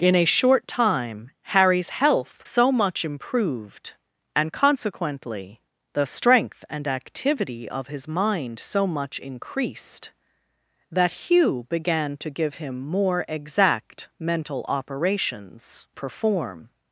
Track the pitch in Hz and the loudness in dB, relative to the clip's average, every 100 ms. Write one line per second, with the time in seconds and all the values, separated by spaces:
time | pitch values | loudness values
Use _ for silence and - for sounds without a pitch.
0 | 180 180 165 - 254 262 - - 226 151 | 6 6 4 4 4 4 2 0 2 2
1 | 120 107 120 _ - 196 190 180 175 - | -2 -8 -12 _ 0 4 6 4 -2 2
2 | 294 185 127 - - - 254 247 196 - | 4 4 0 -12 -2 2 4 4 0 0
3 | 156 147 - 247 196 123 104 - - - | -6 -6 -2 0 0 -2 -8 -14 -18 -18
4 | _ _ _ - 156 - 277 285 214 - | _ _ _ 0 0 4 4 4 -2 -2
5 | 160 139 127 107 95 110 _ _ _ - | -4 -4 -6 -6 -8 -16 _ _ _ -2
6 | 143 - 247 254 120 - - 147 143 131 | 0 2 4 4 2 -10 -10 -6 -4 -6
7 | - - - 190 151 117 110 135 131 143 | -6 -2 0 0 -2 -6 -6 -8 -6 -10
8 | 156 160 214 196 123 113 - 202 196 143 | -4 0 0 0 -4 -8 -2 0 0 0
9 | 139 - 135 127 - 269 233 120 - - | -4 -6 -10 -10 -8 -4 -4 -6 -10 -10
10 | - _ _ _ _ _ _ _ _ 170 | -12 _ _ _ _ _ _ _ _ 0
11 | 180 - - 349 285 127 123 170 165 160 | 0 0 2 4 4 0 -2 -4 0 0
12 | 147 143 160 143 156 - 147 127 139 185 | -2 -4 -8 -2 -2 -2 -8 -6 -2 0
13 | 190 180 - 151 147 208 185 113 _ - | 2 0 -2 -6 -4 2 2 2 _ -16
14 | - _ 160 170 156 139 - 139 - 139 | -16 _ -2 -2 -2 -4 -2 -4 -2 -2
15 | 175 202 - 110 98 113 - - - - | -2 0 -4 -6 -14 -14 -12 -12 -14 -10
16 | 135 - 220 196 117 85 113 _ _ | -10 -2 0 2 -2 -6 -16 _ _